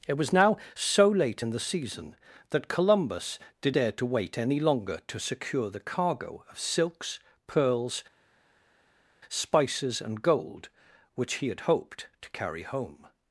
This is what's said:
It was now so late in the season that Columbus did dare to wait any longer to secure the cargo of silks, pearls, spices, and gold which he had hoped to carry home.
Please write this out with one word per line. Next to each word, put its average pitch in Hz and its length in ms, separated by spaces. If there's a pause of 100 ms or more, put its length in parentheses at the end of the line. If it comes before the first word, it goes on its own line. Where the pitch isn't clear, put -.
It 143 100
was 156 160
now 196 240 (160)
so - 360
late 160 340
in 113 100
the 117 100
season 120 540 (360)
that 143 180
Columbus 175 680 (240)
did 139 160
dare 120 200
to 127 120
wait 120 320
any 139 240
longer 110 460
to 110 120
secure 120 500
the 101 120
cargo - 680
of - 80
silks, - 600 (280)
pearls, 127 540 (1300)
spices, - 720
and 110 200
gold 85 480 (440)
which - 220
he 135 140
had - 120
hoped - 460 (140)
to - 100
carry 82 320
home. 107 440 (240)